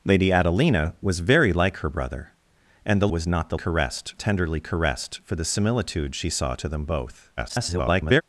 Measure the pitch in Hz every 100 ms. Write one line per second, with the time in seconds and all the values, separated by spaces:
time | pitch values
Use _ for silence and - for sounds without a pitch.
0 | - 98 95 90 85 90 165 92 78 -
1 | 101 87 87 151 123 85 92 - 78 73
2 | 64 64 - _ _ _ _ _ - 101
3 | 101 82 82 85 82 82 - 82 65 -
4 | - - - 98 82 80 - 85 80 62
5 | - - - 85 82 - 104 123 92 90
6 | 71 - 85 - 69 62 73 76 76 78
7 | 62 - _ - 60 - - 87 67 92
8 | 80 131